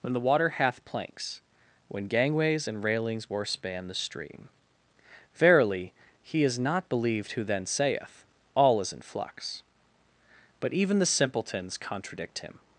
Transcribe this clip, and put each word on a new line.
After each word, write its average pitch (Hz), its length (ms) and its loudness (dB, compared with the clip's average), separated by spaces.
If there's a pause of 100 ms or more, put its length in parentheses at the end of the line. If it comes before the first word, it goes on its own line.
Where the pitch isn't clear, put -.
When 127 120 -4
the 127 60 0
water 147 300 2
hath 135 360 0
planks, - 560 -10 (460)
when 101 200 -6
gangways 151 600 0
and 107 160 -6
railings 113 480 -2
o'erspan 92 580 -6
the 92 60 -10
stream, - 540 -10 (880)
verily, 110 560 6 (320)
he 156 200 2
is 123 140 2
not 151 300 -2
believed 113 440 0
who 113 120 -2
then 98 220 -2
saith: - 500 -2 (380)
"All 127 260 6
is 92 120 -4
in 64 100 -14
flux." - 600 -10 (1000)
But 127 120 -2
even 196 260 2
the 185 80 4
simpletons 113 720 -2
contradict - 600 -10
him. - 220 -14 (180)